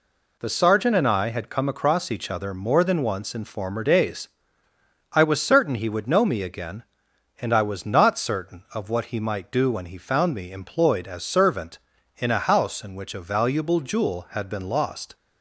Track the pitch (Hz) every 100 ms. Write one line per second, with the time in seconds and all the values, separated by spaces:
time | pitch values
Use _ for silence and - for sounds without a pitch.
0 | _ _ _ _ 110 - 175 202 240 208
1 | 135 101 107 117 107 - 139 131 143 175
2 | - 104 - 92 98 92 104 147 175 175
3 | 120 98 107 117 104 - 95 101 113 180
4 | 120 - - _ _ _ _ _ _ _
5 | _ 156 156 151 - 269 180 117 113 107
6 | 104 170 233 113 90 95 85 104 - _
7 | _ _ _ _ 117 113 107 98 107 127
8 | 175 - - 98 85 101 _ 113 98 117
9 | - 117 110 104 90 127 131 107 87 90
10 | - 135 175 113 90 95 95 - 165 101
11 | 95 90 - 185 190 104 78 - _ _
12 | _ - 120 110 - 208 117 - 98 95
13 | 95 101 85 104 120 147 156 170 135 220
14 | 165 87 - 107 98 101 92 127 143 -
15 | - - _ _